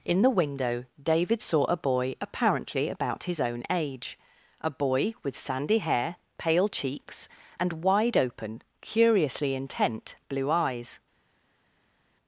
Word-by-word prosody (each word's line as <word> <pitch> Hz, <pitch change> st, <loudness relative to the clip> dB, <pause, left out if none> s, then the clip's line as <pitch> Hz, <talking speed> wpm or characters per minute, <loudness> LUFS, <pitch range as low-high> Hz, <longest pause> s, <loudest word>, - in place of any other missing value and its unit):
In 185 Hz, +4 st, +3 dB
the 255 Hz, 0 st, +5 dB
window 130 Hz, -7 st, 0 dB, 0.2 s
David 175 Hz, +9 st, +2 dB
saw 155 Hz, -3 st, +3 dB
a 175 Hz, -, +2 dB
boy 130 Hz, -4 st, 0 dB
apparently -, -, 0 dB
about -, -, -3 dB
his 175 Hz, -2 st, -1 dB
own 120 Hz, -3 st, -1 dB
age, 145 Hz, -8 st, -2 dB, 0.4 s
a 160 Hz, -, 0 dB
boy 140 Hz, -, 0 dB
with 140 Hz, -, -3 dB
sandy 145 Hz, +12 st, +1 dB
hair, 160 Hz, 0 st, 0 dB, 0.2 s
pale 175 Hz, +5 st, +3 dB
cheeks, 135 Hz, -4 st, -3 dB, 0.3 s
and 170 Hz, -2 st, -2 dB
wide 210 Hz, +5 st, +3 dB
open, 115 Hz, -3 st, -1 dB, 0.2 s
curiously 175 Hz, -, +3 dB
intent 130 Hz, -4 st, -2 dB
blue 135 Hz, +1 st, -1 dB
eyes. 130 Hz, -8 st, 0 dB
145 Hz, 125 wpm, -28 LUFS, 130-180 Hz, 0.4 s, the